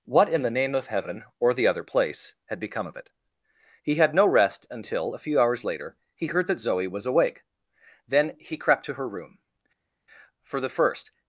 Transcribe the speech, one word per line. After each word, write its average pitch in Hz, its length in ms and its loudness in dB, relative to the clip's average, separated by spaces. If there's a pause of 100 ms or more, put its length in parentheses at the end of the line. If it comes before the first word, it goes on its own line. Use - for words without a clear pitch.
What 139 260 4
in 156 120 0
the 120 100 0
name 135 220 0
of 135 140 -2
heaven, 98 360 -6 (160)
or 123 140 2
the 120 140 2
other 90 160 0
place, 85 500 -2 (120)
had 104 140 -10
become 104 280 -6
of 76 100 -14
it? - 120 -18 (760)
He 151 120 0
had 151 200 2
no 190 100 6
rest 117 440 4
until, 104 460 -4
a - 60 -12
few 151 200 0
hours 120 260 2
later, 80 320 -6 (180)
he 113 120 -6
heard 175 200 -2
that 180 120 -2
Zoe 95 280 0
was 92 180 -8
awake. 131 360 0 (640)
Then 143 320 0
he - 180 -8
crept - 300 2
to 139 100 -8
her 135 140 -6
room. 87 320 -12 (1040)
For - 180 -6
the 127 100 -4
first - 420 -2 (160)